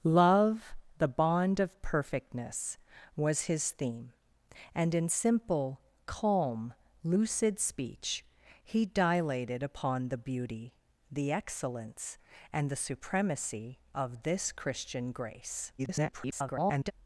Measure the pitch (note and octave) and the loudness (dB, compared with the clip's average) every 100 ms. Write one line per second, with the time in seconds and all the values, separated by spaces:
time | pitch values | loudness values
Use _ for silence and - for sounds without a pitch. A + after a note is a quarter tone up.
0 | E3 E3 F3 G3 G#3+ A3 - - - - | 6 8 8 8 6 2 -6 -12 -12 -2
1 | D3+ B2+ D#3+ F3 F#3 F#3+ F#3+ - - D#3 | 0 4 4 4 4 2 0 0 0 0
2 | C#3 C3+ _ B2 A#2 - - - - - | 0 -6 _ -10 -6 -6 -6 -10 -16 -20
3 | - - D3+ D3+ - D#3+ - - C3 A#2 | -12 -2 0 0 0 0 0 -2 -4 -4
4 | B2 _ _ _ _ - - - E3 E3+ | -12 _ _ _ _ -20 -8 0 2 2
5 | E3 - A#3 A#3 - D#3+ C3+ C3+ _ _ | 2 2 4 2 2 0 0 -6 _ _
6 | - - G#3+ G3 C#3 A2+ A#2 - _ - | -12 -2 2 4 2 -2 -8 -10 _ -8
7 | E3 F3+ A3 - A3 G3+ - - B2 - | 0 2 2 2 0 0 -4 -2 -8 -6
8 | - - - _ - - - A3 G#3+ - | -6 -6 -8 _ -20 -20 -2 0 2 2
9 | F3 F3 D#3+ B2+ A#2+ B2 C#3 - C#3 C3 | 4 4 2 -2 -2 -4 -4 -2 -2 0
10 | B2+ B2 C3 B2+ B2 A2 A#2+ _ _ _ | -2 -4 -4 -4 -4 -8 -10 _ _ _
11 | _ C#3 C#3+ E3 - - C3+ A#2+ A2 - | _ -4 0 -2 -4 -6 -6 -6 -10 -10
12 | - - - - - D3+ C#3+ C#3 - C3 | -12 -12 -20 -20 -6 -2 -2 -2 -4 -6
13 | - F#3+ G3+ D3 - G#2+ A2+ B2+ _ - | -2 0 0 -2 -4 -8 -10 -14 _ -6
14 | B2+ B2 D#3 F#3 - - C#3+ B2+ - C3 | -4 -4 -2 -2 -2 -4 -6 -6 -6 -6
15 | B2 B2 A2+ - - - - - C3+ F3+ | -6 -6 -8 -10 -10 -10 -10 -6 -4 0
16 | D#3 - C3 - C3+ C3+ F3+ C#3+ C#3 - | -2 -2 -8 -4 -4 0 2 2 -2 -6